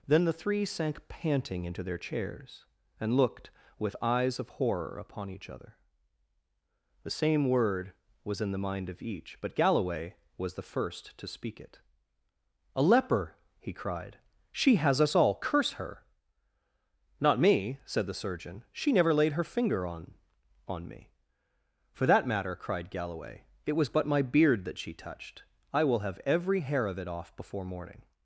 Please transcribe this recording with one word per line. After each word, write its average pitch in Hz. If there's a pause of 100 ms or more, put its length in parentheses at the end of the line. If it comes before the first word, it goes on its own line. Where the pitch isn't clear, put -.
Then 160
the 165
three 208
sank 156
panting 131
into 87
their 87
chairs, - (340)
and 113
looked - (260)
with 104
eyes 123
of 127
horror 98
upon -
each 92
other. - (1300)
The 82
same 151
word 101 (300)
was 104
in 101
the 98
mind 98
of 87
each, 98
but -
Galloway 92 (200)
was 90
the -
first -
to -
speak -
it. - (920)
"A 135
leper!" 147 (240)
he -
cried. 92 (340)
"She -
has 139
us 151
all, 123
curse -
her!" - (1160)
"Not 143
me," 135
said 101
the 92
surgeon; 90
"she -
never 170
laid 151
her 160
finger 139
on 85 (520)
on 85
me." - (800)
"For -
that 185
matter," 95
cried 87
Galloway, 85 (220)
"it 151
was 147
but 151
my 143
beard 131
that -
she -
touched. - (280)
I 151
will 127
have 98
every 175
hair 131
of 92
it 90
off 85
before -
morning." 90 (220)